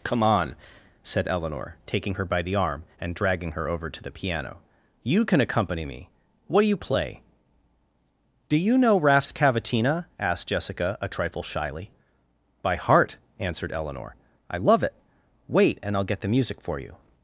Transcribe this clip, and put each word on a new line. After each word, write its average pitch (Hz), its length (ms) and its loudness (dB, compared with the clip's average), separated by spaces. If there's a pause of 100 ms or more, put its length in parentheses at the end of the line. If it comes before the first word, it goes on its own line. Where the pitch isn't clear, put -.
"Come 120 200 0
on," 92 320 2 (480)
said - 240 0
Eleanor, 80 480 -4 (100)
taking 101 300 -2
her 98 100 -2
by 87 160 0
the 92 140 -2
arm 80 300 0 (140)
and 87 140 -6
dragging 87 380 -2
her 78 180 -4
over 80 220 -4
to - 120 -14
the - 60 -10
piano. 76 480 -6 (460)
"You 190 220 0
can 180 140 4
accompany 90 460 0
me. 65 240 -12 (380)
What 190 140 2
do 220 60 4
you 208 100 2
play?" 78 440 -2 (1300)
"Do 147 80 2
you 214 220 2
know 226 200 6
Raff's 139 320 4
'Cavatina'?" 131 760 2 (120)
asked 87 280 -2
Jessica 90 560 -2
a 98 80 -4
trifle 85 320 -4
shyly. 76 500 -6 (720)
"By 90 140 2
heart," 143 420 2 (200)
answered 90 360 -4
Eleanor. 71 420 -6 (340)
"I - 60 -6
love 147 280 4
it. - 100 -2 (560)
Wait 165 320 4
and 104 160 -2
I'll 98 80 0
get 101 160 -4
the 101 120 0
music 123 280 0
for 73 180 -6
you." 55 160 -14 (280)